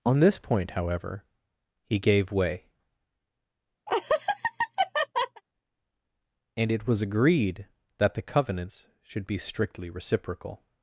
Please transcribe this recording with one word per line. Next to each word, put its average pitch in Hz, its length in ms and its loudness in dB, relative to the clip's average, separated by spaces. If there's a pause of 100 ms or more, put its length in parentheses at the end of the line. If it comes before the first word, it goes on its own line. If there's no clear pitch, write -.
On 131 160 4
this 180 200 6
point, 95 320 -2
however, 90 540 -4 (580)
he 107 160 -2
gave 101 320 4
way; 92 400 -2 (3750)
and 113 160 0
it 110 160 -2
was 110 140 2
agreed 107 680 2 (300)
that 104 160 2
the - 80 -6
covenants 92 680 -4 (140)
should 101 240 -8
be 101 120 -4
strictly 92 520 -6
reciprocal. - 760 -6 (180)